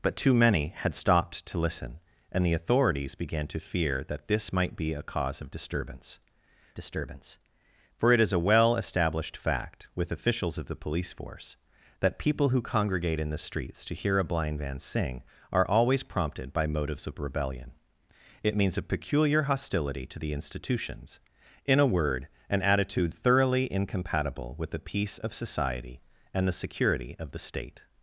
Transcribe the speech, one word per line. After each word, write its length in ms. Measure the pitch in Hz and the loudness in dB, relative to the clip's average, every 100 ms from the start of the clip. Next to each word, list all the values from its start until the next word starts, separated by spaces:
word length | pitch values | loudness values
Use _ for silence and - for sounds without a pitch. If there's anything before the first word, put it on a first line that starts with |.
But 140 | 92 | 0
too 180 | - 139 | 2 4
many 400 | 123 117 92 73 - | 6 6 6 0 -2
had 180 | 95 | -2
stopped 500 | - - 87 82 - - | 0 4 4 4 -10 -6
to 120 | 87 | -2
listen, 400 | 82 - 58 - _ _ _ | 0 -2 -6 -12 _ _ _
and 140 | 92 | 0
the 80 | 87 | 2
authorities 640 | 82 - 127 120 71 69 | 2 2 2 4 0 -4
began 320 | - 76 80 76 | -6 -4 -4 -4
to 120 | 82 | -6
fear 440 | - 90 78 67 71 | -4 -2 0 -2 -4
that 200 | 76 - | -8 -2
this 240 | 107 - | -2 0
might 240 | 95 90 | 0 0
be 180 | - 78 | -2 -4
a 100 | 73 | -4
cause 380 | - - 67 69 | -4 -4 -2 -4
of 100 | 69 | -10
disturbance 680 | - - 73 64 62 - - _ _ _ _ _ | -8 -4 -4 -4 -10 -12 -14 _ _ _ _ _
disturbance; 640 | - - 80 69 67 - - _ _ _ _ _ _ | -12 -8 -6 -8 -10 -16 -18 _ _ _ _ _ _
for 160 | 117 | 4
it 80 | 120 | 6
is 140 | 104 | 4
a 60 | 92 | 4
well 360 | 87 110 117 113 | 6 6 6 2
established 600 | - 90 82 80 - - | 0 0 2 0 -4 -4
fact 500 | 80 65 - - - - | -2 -2 -4 -16 -10 -4
with 160 | 85 | -4
officials 460 | 85 - 117 87 80 | -2 -2 0 -2 -4
of 80 | 73 | -6
the 100 | 78 | -8
police 380 | 78 80 87 | -2 -2 -2
force 420 | - - - - - _ _ - _ | -6 -12 -12 -14 -16 _ _ -20 _
that 160 | 98 - | -2 2
people 320 | 151 147 139 | 0 2 2
who 120 | 127 | 2
congregate 600 | 120 117 104 92 85 80 | 2 0 2 0 0 0
in 80 | 76 | 0
the 80 | 76 | -2
streets 480 | - 78 67 - - | -4 -6 -6 -10 -10
to 80 | |
hear 240 | 85 101 98 | -4 0 2
a 60 | 82 | 2
blind 340 | 85 78 76 | 0 0 -2
man 180 | 71 69 | -4 -4
sing 460 | - 120 76 64 - - _ | -2 -2 -2 -4 -12 -20 _
are 140 | 92 - | 0 4
always 380 | 104 120 131 | 4 4 2
prompted 500 | - - 76 - 67 | 0 -2 -2 -4 -4
by 140 | 80 78 | 0 0
motives 400 | 76 71 73 - | 0 -2 -4 -6
of 140 | 71 | -6
rebellion, 520 | 71 73 67 64 64 - _ _ _ _ - - | -4 -2 -4 -6 -12 -18 _ _ _ _ -20 -4
it 140 | 107 104 | -2 2
means 200 | 98 90 | 2 2
a 60 | |
peculiar 640 | - - - 143 151 151 | -2 -6 0 2 4 2
hostility 600 | 143 135 - 92 71 67 65 | 2 -2 0 0 0 -4 -8
to 120 | 80 | -6
the 140 | 76 | -4
institutions; 880 | 73 - - - 123 - 57 64 - _ _ - - | -4 -6 -8 -4 -4 -4 -10 -14 -18 _ _ -20 -10
in 140 | - 139 | 2 4
a 80 | 139 | 4
word, 400 | 90 73 64 69 _ _ | 4 2 0 -6 _ _
an 100 | 98 | 0
attitude 540 | 98 101 98 - 85 | 4 2 2 0 0
thoroughly 580 | - 123 131 131 127 170 | 2 4 4 4 2 0
incompatible 840 | 98 98 95 87 78 73 65 60 71 | 0 0 -2 -2 0 -2 -4 -10 -6
with 140 | 80 | -6
the 80 | 80 | -6
peace 380 | - 101 104 - | -4 -2 -2 -2
of 140 | 113 | -4
society 680 | - 113 - 65 62 62 64 - _ _ | -4 -2 0 0 -2 -8 -14 -20 _ _
and 140 | 95 92 | 0 2
the 40 | |
security 640 | 87 - - 120 71 62 - | 0 -4 0 0 0 -4 -8
of 100 | 73 | -8
the 80 | - | -6
State. 460 | - 69 60 - - _ | -6 -6 -8 -14 -20 _